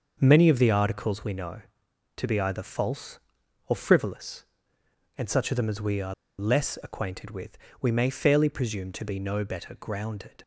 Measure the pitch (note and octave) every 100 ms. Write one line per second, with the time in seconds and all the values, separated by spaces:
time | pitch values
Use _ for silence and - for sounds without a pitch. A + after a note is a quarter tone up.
0 | _ _ C3 D3+ E3+ B2+ A#2+ G#2 G2+ G2+
1 | A2+ G2+ G#2+ F#2+ F2 G#2 - _ _ _
2 | _ - - G#2+ F#2+ F#2 - - G#2+ C#3
3 | - - _ _ _ _ _ A#2+ - B2+
4 | G2+ F2+ - - _ _ _ _ _ _
5 | _ - A#2 C3+ - A#2+ A2 G2+ G#2 G2+
6 | F#2 F#2+ _ - G#2 C3+ C#3+ - - -
7 | G2 F#2 - - - - - - B2 A#2
8 | B2+ - D3 D3 D3+ - A#2+ G#2+ F#2 -
9 | G#2 G2 G2 G#2 G2+ F2+ - - - G2+
10 | A2 G#2+ - -